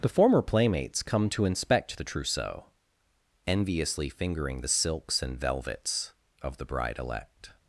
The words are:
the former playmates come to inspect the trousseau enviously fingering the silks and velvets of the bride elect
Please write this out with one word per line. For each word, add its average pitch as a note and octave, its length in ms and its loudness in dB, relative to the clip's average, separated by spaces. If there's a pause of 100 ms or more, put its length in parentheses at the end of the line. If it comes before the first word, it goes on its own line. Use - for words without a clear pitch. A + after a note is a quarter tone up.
the C3 80 2
former G#3+ 320 6
playmates G#2 640 2
come G#2+ 260 2
to G#2 160 2
inspect - 540 0
the D2 60 -6
trousseau A1+ 640 -6 (760)
enviously F2+ 640 0
fingering D2 540 -4
the B1+ 60 -6
silks - 540 0
and B1+ 160 -6
velvets B1+ 760 -4 (260)
of C2 160 -6
the C#2 80 -10
bride A#1+ 340 -4
elect B1 520 -8 (200)